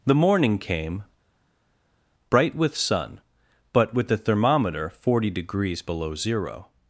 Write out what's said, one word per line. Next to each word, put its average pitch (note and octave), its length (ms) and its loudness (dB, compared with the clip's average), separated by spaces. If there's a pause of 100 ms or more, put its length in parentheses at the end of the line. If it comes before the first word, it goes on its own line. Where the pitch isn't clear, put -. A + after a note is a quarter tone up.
The C#3 120 4
morning D#3+ 420 4
came, E2+ 460 -6 (1300)
bright C3+ 240 2
with D#3 200 -2
sun C2 460 -4 (500)
but A2+ 220 2
with A#2+ 140 -2
the A2 100 2
thermometer G#2+ 720 0
forty A#2 400 0
degrees F#2 540 -4
below D#2+ 340 -6
zero. F#2 540 -6 (200)